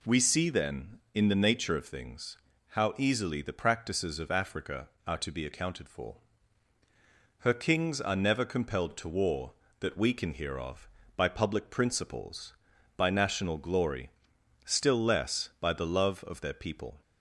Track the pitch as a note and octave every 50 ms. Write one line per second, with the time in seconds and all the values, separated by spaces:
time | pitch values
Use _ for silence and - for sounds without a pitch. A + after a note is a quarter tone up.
0 | _ A2 A#2+ B2+ B2 - - D#3 E3 E3+ C3+ G2 D2 C#2+ C#2+ C2+ C#2 F2+ A2 -
1 | _ _ _ G#2+ G#2 G#2 G2+ G2 G2+ G#2+ A#2+ A#2+ - - E2 D2 - - - C2+
2 | B1+ B1 A#1+ - - - - - _ _ _ _ _ _ - A2 G#2+ G#2+ - -
3 | C3+ C3+ C3 A2+ G#2 E2+ D2+ D2 C#2+ - - - - A#2 A#2 A#2 - - F#2 -
4 | - E2+ D2 D#2+ D#2+ - F2+ F#2 F#2+ - - D#2+ - - C#2+ B1+ B1+ - _ _
5 | _ - E2 E2 - F2 D2 E2 D2+ D2+ - - F2+ F#2 F2+ - C#2+ - - -
6 | B1 A1+ - - _ _ _ _ _ _ _ _ _ _ _ _ _ _ _ _
7 | _ _ _ _ _ _ _ _ - B2 A#2+ - - - D#3+ D#3+ E3 E3 D3 C3+
8 | - G2 F#2+ F#2+ G2 G2+ A2 A#2+ B2 A#2 - B2+ A2+ - G#2+ F#2+ F2 D#2 - -
9 | - E2 D#2+ F#2+ G2 F2+ D2+ C2+ B1+ C2 - _ _ _ _ _ - - - E2+
10 | A2 B2 B2 - A2 E2+ C#2+ - D2+ C#2 C2+ C2 B1+ B1+ C2 - - - - -
11 | - - _ - F#2 F2+ - - G#2+ G2+ A2 G#2 - - - - B2 B2 - -
12 | - - - - - - - - - - - _ _ _ _ _ _ _ _ -
13 | F#2 F#2 F#2+ G2 G2+ G2 - - G2+ F2 D#2+ D#2 - E2+ F2+ F#2 F2 D#2 C#2 B1+
14 | B1+ - _ _ _ _ _ _ _ _ _ _ _ - - - - C#3+ C3 A#2
15 | A2+ A#2 A2 D#2+ A#1+ - - - - - _ _ - E2+ E2 - F2 E2 F2 F#2+
16 | G2 G2 F#2+ - - - F2 - - C#2+ C#2 - - E2+ D2+ - - B1 C#2+ D2
17 | _ _ _ _